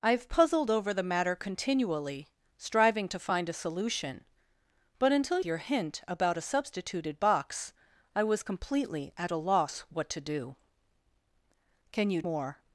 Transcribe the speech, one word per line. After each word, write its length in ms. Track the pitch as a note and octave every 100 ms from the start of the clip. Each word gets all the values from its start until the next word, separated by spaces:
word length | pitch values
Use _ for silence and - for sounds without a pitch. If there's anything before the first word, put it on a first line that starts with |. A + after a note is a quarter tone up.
I've 240 | A3 A#3+ -
puzzled 420 | - E4 D#4+ B3+
over 220 | A3 G3+
the 100 | F#3+
matter 320 | F3+ F3+ F3+
continually, 920 | F3+ G3+ F#3+ - C4+ A3 D3+ C#3+ C#3 D3 _ _ _
striving 500 | - A3 A3 G#3+ F#3+
to 100 | F3+
find 280 | - F3+ E3+
a 40 |
solution, 720 | D#3+ E3+ E3 A3+ - C#3+ B2+ _ _ _ _ _ _ _ _
but 140 | C4
until 280 | C#4+ C#4 F4+
your 140 | F4+ D#3+
hint 440 | - C4+ D#3+ - -
about 320 | F3 F3 E3+
a 40 |
substituted 760 | - C#4 C#4 - - F3+ D#3 D3
box 560 | G#3+ F3 - - - _ _ _ _
I 100 | G3+
was 200 | G#3+ G#3+
completely 720 | - F#3 - F#3 - D#3 C#3 -
at 160 | F3
a 40 | E3
loss 500 | E3+ G3 D3+ - -
what 200 | D#3+ D3+
to 100 | D#3+
do. 360 | C#3+ D3+ B2+ C3+ _ _ _ _ _ _ _ _ _ _ _ _ _
Can 180 | - G#3
you 120 | F3
more?" 400 | E3+ D#3+ C3+ - _